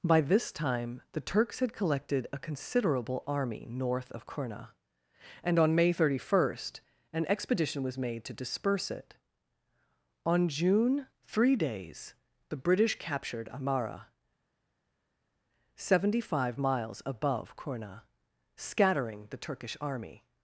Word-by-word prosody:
By 165 -2 +7
this 185 - +3
time 125 -4 -3
the 155 - -4
Turks 220 - +1
had 255 -3 0
collected 145 - 0
a 140 - -4
considerable 145 - -1
army 135 -6 -2
north 125 +1 -2
of 115 - -11
Kurna, 125 -8 -7 0.7
and 175 -1 +3
on 160 0 +6
May 170 +1 +6
thirty 150 -6 +3
first - - -1 0.3
an 165 0 -1
expedition 170 - +1
was 130 0 -4
made 120 -3 -3
to - - -9
disperse 195 +10 0
it. - - -9 1.1
On 175 +1 +4
June 215 - +3
three 250 +5 +4
days 105 - -4 0.3
the 155 - -5
British 185 - +4
captured 120 -7 -5
Amara, 130 -3 -3 1.7
seventy 200 +4 +3
five 135 - -1
miles 130 -5 -1
above 135 -1 -2
Kurna, 110 -6 -8 0.6
scattering 120 - +1
the - - -9
Turkish 130 -4 -7
army. 140 -6 -7
140 Hz, 125 wpm, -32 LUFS, 125-175 Hz, 1.7 s, By